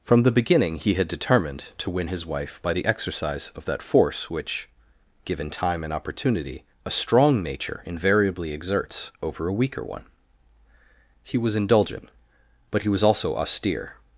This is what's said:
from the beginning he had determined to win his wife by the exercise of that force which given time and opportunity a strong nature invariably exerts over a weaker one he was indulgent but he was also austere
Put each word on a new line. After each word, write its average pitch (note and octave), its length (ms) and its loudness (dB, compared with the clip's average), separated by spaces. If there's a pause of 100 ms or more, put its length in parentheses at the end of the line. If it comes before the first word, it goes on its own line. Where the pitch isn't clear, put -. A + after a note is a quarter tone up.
from A#2+ 200 6
the B2 80 6
beginning A2+ 460 2
he F#2 180 2
had F2+ 120 0
determined D#2 580 0 (120)
to - 140 -6
win F2+ 160 -2
his E2+ 180 -6
wife C#2+ 380 -6
by E2+ 100 -2
the F2 140 -2
exercise - 720 -4
of - 100 -14
that C#2+ 180 -6
force - 480 2
which - 380 -8 (560)
given E2+ 260 -4
time E2+ 340 -2
and D#2 80 -6
opportunity D#2 720 -4 (200)
a - 60 -6
strong B2 520 4
nature - 420 -6
invariably F2+ 680 0
exerts E2+ 580 -4 (100)
over D#2+ 260 -4
a F#2 60 -2
weaker A#2+ 300 -2
one G#1+ 220 -10 (1160)
he - 140 -6
was A2+ 180 0
indulgent G#2 540 2 (640)
but G#2 120 0
he G#2 60 0
was G2 140 4
also G#2 320 4
austere D2 640 -2 (180)